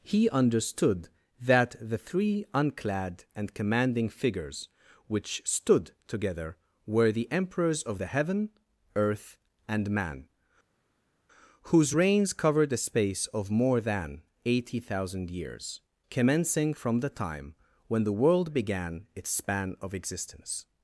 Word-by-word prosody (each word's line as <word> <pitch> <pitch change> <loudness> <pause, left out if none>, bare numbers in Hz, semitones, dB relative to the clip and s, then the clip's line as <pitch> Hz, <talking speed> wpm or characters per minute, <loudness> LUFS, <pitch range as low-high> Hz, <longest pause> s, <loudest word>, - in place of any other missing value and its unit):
He 220 +2 +3
understood 115 - +2 0.3
that 125 -1 +5
the 115 0 -4
three 205 - -1
unclad 100 -10 -2
and 105 -1 -6
commanding 115 +1 +1
figures 95 - -4 0.4
which 105 -1 -3
stood - - +3 0.2
together 85 -4 -5 0.3
were 110 +1 +4
the 115 +2 -3
Emperors 170 -2 0
of 105 -4 -6
the - - -5
Heaven, 190 +10 0 0.5
Earth, 105 0 -1 0.3
and 105 -1 -1
Man, 80 -10 -3 1.4
whose 155 -3 +5
reigns 195 +3 +5
covered 155 -3 +3
a - - +2
space 100 -4 +1
of 105 -2 -5
more 120 +2 +4
than 90 -9 -4 0.2
eighty 120 0 0
thousand 95 -5 -5
years, 90 -2 -8 0.3
commencing 155 +4 +3
from 120 -5 -1
the 145 - -1
time 80 - -8 0.3
when 110 -1 +1
the 105 -1 0
world 165 - +4
began 95 - -3
its - - -8
span 95 -2 -1
of 95 0 -9
existence. 95 -3 -6
115 Hz, 125 wpm, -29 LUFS, 100-145 Hz, 1.4 s, that